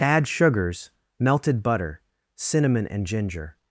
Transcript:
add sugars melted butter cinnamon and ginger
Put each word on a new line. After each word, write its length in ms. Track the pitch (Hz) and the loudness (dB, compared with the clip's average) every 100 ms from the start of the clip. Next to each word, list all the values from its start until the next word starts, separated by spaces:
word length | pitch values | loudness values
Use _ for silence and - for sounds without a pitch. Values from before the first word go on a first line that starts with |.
add 260 | 139 160 147 | 4 2 0
sugars 600 | - 165 110 90 87 - _ _ _ | 2 4 4 -2 -4 -14 _ _ _
melted 420 | 127 143 - 120 | 2 2 0 0
butter 400 | 117 113 85 78 _ _ _ | 0 -2 -4 -10 _ _ _
cinnamon 520 | - - 156 143 117 104 | -12 -2 0 2 0 -2
and 180 | 101 | -4
ginger 520 | 90 107 101 85 76 _ _ | -4 -4 -4 -6 -12 _ _